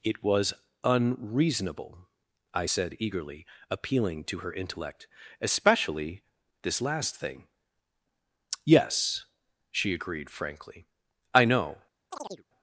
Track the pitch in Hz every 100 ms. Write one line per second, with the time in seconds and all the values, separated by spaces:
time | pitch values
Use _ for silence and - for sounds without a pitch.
0 | 110 107 104 101 98 - _ _ 127 123
1 | 120 127 110 120 165 120 95 - - 85
2 | 90 _ _ _ _ 90 87 - 87 -
3 | 110 92 73 73 - - - - - 131
4 | 104 78 78 90 90 95 92 - 76 -
5 | - - - - 110 - 202 226 - 78
6 | 78 98 _ _ _ _ 90 - 131 156
7 | - - 73 67 - _ _ _ _ _
8 | _ _ _ _ _ - - 156 - -
9 | - - - _ _ _ _ - 101 85
10 | - 80 71 - 78 73 - 87 _ _
11 | _ _ _ 127 117 127 76 - _ _
12 | _ - - - _ _